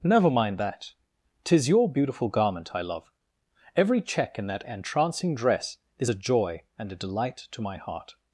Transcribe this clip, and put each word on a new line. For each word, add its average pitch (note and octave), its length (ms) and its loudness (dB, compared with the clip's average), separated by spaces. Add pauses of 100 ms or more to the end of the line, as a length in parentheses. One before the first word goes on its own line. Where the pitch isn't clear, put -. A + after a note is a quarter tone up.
"Never F#3 280 6
mind A2 260 2
that! - 360 -6 (500)
'Tis C#3+ 260 4
your A3+ 180 6
beautiful C3+ 400 0
garment G2 460 0
I F2+ 80 -4
love. F2 300 -8 (640)
Every G#3 260 4
check - 380 -4
in G2+ 80 -6
that G2+ 180 -6
entrancing D3+ 720 -2
dress A#2 420 0 (200)
is A#2+ 140 0
a A#2 60 2
joy F#2+ 480 0 (160)
and G#2 140 -10
a F#2 40 -10
delight G2+ 560 -6
to A#2 100 -10
my G2 140 -6
heart!" - 380 -10 (180)